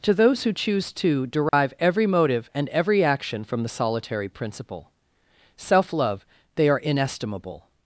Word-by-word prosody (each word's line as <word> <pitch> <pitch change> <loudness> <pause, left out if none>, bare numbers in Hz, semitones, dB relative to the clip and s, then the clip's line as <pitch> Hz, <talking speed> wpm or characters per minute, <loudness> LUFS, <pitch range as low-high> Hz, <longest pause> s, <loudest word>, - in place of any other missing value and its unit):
To 210 - +4
those 240 +5 +4
who 230 -3 0
choose 195 0 -2
to 145 -8 0
derive 145 0 +1
every 180 +6 +3
motive 150 - +2
and 145 -1 -3
every 195 +5 +2
action 140 -7 -1
from 115 +2 -5
the 115 - -5
solitary 115 -3 -4
principle 105 +1 -11 0.7
self 185 -1 +2
love, 105 -11 -2 0.3
they 155 -2 +4
are 140 -2 +3
inestimable. 120 - -4
145 Hz, 155 wpm, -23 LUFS, 115-180 Hz, 0.7 s, To